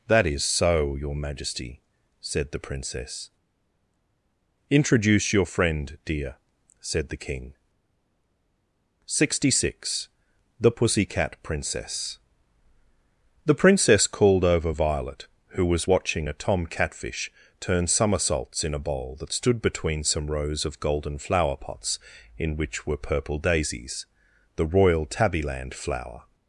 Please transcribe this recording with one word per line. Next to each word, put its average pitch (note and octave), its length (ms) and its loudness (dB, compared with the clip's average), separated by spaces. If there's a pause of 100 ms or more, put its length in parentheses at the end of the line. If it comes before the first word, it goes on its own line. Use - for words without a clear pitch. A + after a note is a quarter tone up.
"That A2 180 6
is D2 180 -2
so, D#2 520 2
your C#2+ 200 -6
Majesty," C2+ 680 -8 (360)
said - 320 -4
the C#2 80 -8
Princess. - 720 -10 (1400)
"Introduce G#2+ 600 4
your G2 140 4
friend, D2+ 600 -2
dear," C#2+ 320 -6 (420)
said - 300 -4
the - 80 -8
King. C2 360 -10 (1500)
Sixty - 640 2
six - 400 -8 (500)
THE A#2 120 6
PUSSYCAT - 720 0
PRINCESS - 760 -8 (1300)
The D3+ 100 4
Princess F3+ 520 6
called F#2+ 360 4
over E2+ 280 2
Violet D2+ 580 -2 (260)
who F#2 120 0
was E2+ 240 2
watching F2 420 2
a D2 60 -4
tom F#2 320 0
catfish - 680 -6 (300)
turn F2 260 0
somersaults F2 800 0
in D2+ 80 -2
a D2 60 -4
bowl C2+ 400 -6
that D2+ 140 -10
stood A#2+ 280 0
between D#2 420 -2
some D2+ 280 -2
rows D2+ 340 -4
of D#2 160 -8
golden D2 380 -2
flower E2 360 0
pots - 440 -8 (380)
in D#2 200 -2
which - 300 -6
were D2 100 -2
purple D2+ 420 -4
daisies, D2 680 -2 (480)
the E2+ 100 0
royal E2+ 400 4
Tabbyland D2 680 -2
flower. B1 500 -8 (240)